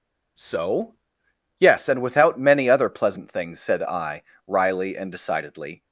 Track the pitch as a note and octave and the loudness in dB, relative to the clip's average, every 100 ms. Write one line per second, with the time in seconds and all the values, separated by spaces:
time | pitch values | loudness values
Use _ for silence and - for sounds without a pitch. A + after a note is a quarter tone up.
0 | _ _ _ - - F#2+ F2 C3+ A3+ _ | _ _ _ -16 -8 -6 -2 -4 -6 _
1 | _ _ _ _ _ _ F3 B2 - B2+ | _ _ _ _ _ _ 4 6 0 -2
2 | B2 D3 D#3+ B2 C3+ C#3+ B2+ C3 A2 - | 0 2 2 4 4 4 4 4 2 0
3 | G#2+ F#2 - G2+ E2+ D#2+ - F2+ - F2 | -2 -2 -8 -8 -8 -8 -2 -2 -2 -4
4 | D#2 D2+ _ _ - F#2+ F#2+ F#2 F#2+ F2+ | -6 -10 _ _ -2 0 2 0 -6 -6
5 | F#2+ F2 - D#2 D2 - D2 E2+ _ | -10 -10 -4 -4 -6 -12 -14 -14 _